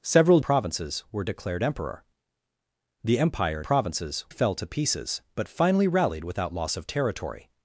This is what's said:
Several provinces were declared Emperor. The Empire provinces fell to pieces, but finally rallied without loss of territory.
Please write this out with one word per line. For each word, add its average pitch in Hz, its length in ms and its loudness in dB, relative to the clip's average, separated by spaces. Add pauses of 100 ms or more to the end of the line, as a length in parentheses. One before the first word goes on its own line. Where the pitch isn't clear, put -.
Several 165 380 8
provinces 95 680 -2
were 101 140 -4
declared 90 380 -4
Emperor. 117 420 -4 (960)
The 113 160 2
Empire 82 460 0
provinces 90 640 -2
fell 104 260 0
to - 120 -6
pieces, - 560 -4 (120)
but 107 140 -4
finally 190 400 2
rallied 113 380 0
without 87 280 -4
loss 82 220 -4
of 90 100 -8
territory. 90 640 -4 (140)